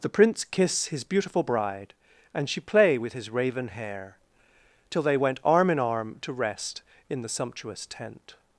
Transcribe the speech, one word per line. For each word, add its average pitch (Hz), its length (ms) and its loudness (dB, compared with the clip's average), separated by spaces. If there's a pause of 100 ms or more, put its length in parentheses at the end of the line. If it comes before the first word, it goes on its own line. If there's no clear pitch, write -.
The 147 80 -4
prince 214 340 4
kiss - 440 0
his 139 160 -8
beautiful 180 400 0
bride 101 500 -2 (400)
and 143 160 -2
she - 100 -4
play 196 380 4
with 117 160 -4
his 110 180 -10
raven 123 400 -2
hair 98 480 -10 (720)
till 170 120 -2
they 143 160 2
went 131 260 0
arm 175 260 6
in 151 100 2
arm 113 420 -2
to 151 100 -10
rest 117 500 -6 (280)
in 131 120 -4
the 113 80 -10
sumptuous 113 560 -8
tent. - 500 -16 (220)